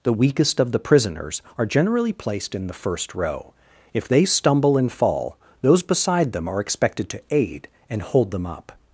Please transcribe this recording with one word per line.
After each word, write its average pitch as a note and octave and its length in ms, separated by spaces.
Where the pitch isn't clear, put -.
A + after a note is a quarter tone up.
The A#2+ 100
weakest C#3 460
of B2 120
the A2+ 80
prisoners F2 640
are A#2 80
generally A3 460
placed - 420
in F#2+ 100
the F2 80
first - 400
row. D#2 400
If - 160
they C#3 160
stumble C#3+ 540
and B2+ 120
fall, C#2+ 460
those E3+ 220
beside F3 500
them E2+ 160
are G2 140
expected - 480
to - 200
aid C3 380
and G#2+ 120
hold A2 300
them F2+ 140
up. - 260